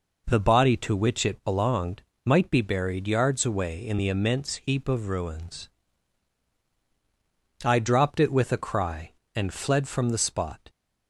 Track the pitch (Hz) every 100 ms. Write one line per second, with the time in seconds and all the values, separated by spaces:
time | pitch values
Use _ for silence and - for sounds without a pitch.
0 | _ _ - 117 98 113 135 113 - 101
1 | 110 - 107 - - 95 113 113 87 98
2 | _ _ 120 160 190 135 101 95 92 95
3 | 101 110 131 135 127 98 87 95 117 101
4 | 98 95 107 131 143 - - 135 135 127
5 | 104 92 87 80 85 - - _ _ _
6 | _ _ _ _ _ _ _ _ _ _
7 | _ _ _ _ _ _ 123 123 117 123
8 | 143 - 143 135 120 123 - 110 87 80
9 | 82 _ _ - 98 - - 139 135 -
10 | 120 113 - - 80 - - _ _ _